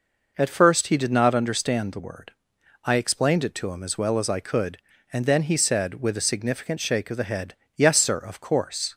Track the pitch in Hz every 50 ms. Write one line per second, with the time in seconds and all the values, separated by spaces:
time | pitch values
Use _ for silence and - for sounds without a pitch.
0 | _ _ _ _ _ _ _ - 139 - - - 180 170 165 - - - 160 143
1 | 131 120 123 120 120 120 120 120 120 117 113 - - - 123 117 107 98 90 101
2 | 87 92 - - - - _ _ _ _ _ _ _ _ _ _ _ 120 123 123
3 | 120 - - - 131 139 165 175 127 107 - - - 98 90 90 95 90 - -
4 | 104 107 113 113 107 - 98 95 - - - 120 98 87 85 - _ _ _ _
5 | _ _ - 123 123 139 139 156 156 147 165 147 - - 127 104 95 90 92 127
6 | 131 113 104 107 - - 123 104 110 120 127 - - - 160 156 - - 127 107
7 | 98 - 120 120 117 92 107 95 92 82 - _ _ _ _ - 143 156 156 -
8 | - - 104 - - 104 98 - - - - 87 - - - - - - -